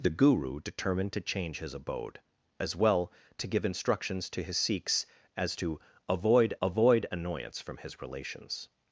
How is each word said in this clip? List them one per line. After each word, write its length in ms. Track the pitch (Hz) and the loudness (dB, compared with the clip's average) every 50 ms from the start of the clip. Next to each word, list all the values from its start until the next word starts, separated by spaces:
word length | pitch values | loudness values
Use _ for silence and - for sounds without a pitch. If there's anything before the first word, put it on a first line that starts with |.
| - | 2
The 60 | 90 | 0
Guru 500 | 82 - 135 147 131 85 67 65 67 78 | 4 6 6 8 8 6 2 -2 -4 -6
determined 520 | - - - - - 95 92 92 95 101 - | -8 -8 -8 -2 0 0 2 2 0 -2 -2
to 80 | 104 | -4
change 380 | 85 - - 101 90 82 76 - | -4 -4 -4 -4 -4 -4 -6 -8
his 160 | 82 73 71 | -8 -8 -8
abode, 460 | 69 67 - 67 60 57 52 _ - _ _ _ _ _ _ _ _ | -8 -6 -4 -4 -4 -6 -8 _ -16 _ _ _ _ _ _ _ _
as 160 | 95 92 - | -6 -4 0
well 360 | 87 107 110 98 87 90 87 _ - _ _ _ | 4 4 4 6 4 0 -2 _ -20 _ _ _
to 80 | - - | -10 -6
give 180 | 95 113 104 92 | 0 0 0 0
instructions 680 | 98 92 - - - 107 - - - 95 92 87 - | 0 -2 0 0 0 0 0 -2 -6 -4 -4 -6 -6
to 100 | - 95 | -6 -6
his 160 | 85 92 85 | -6 -4 -2
Sikhs 480 | - - - 110 90 _ - - - - _ _ _ _ _ _ | -2 0 0 -2 -2 _ -2 -2 -2 -4 _ _ _ _ _ _
as 180 | - 92 87 - | -4 -4 -4 -2
to 220 | - 92 82 78 - - _ _ _ _ - | -2 -2 -4 -4 -4 -10 _ _ _ _ -4
avoid 460 | 95 87 95 107 117 123 117 107 - - | -2 0 4 4 6 6 6 4 0 -2
avoid 460 | - 95 87 107 113 123 120 113 95 - | -2 0 2 4 6 6 6 4 2 -2
annoyance 480 | 95 87 85 90 85 69 58 57 - - | -4 -4 -2 -4 -4 -4 -6 -8 -10 -10
from 200 | - - 76 - | -10 -10 -12 -10
his 240 | - 78 - - | -10 -12 -10 -10
relations. 680 | 65 64 67 67 67 - - - - - - - - _ _ _ _ _ | -10 -8 -8 -8 -8 -10 -12 -12 -10 -10 -10 -10 -12 _ _ _ _ _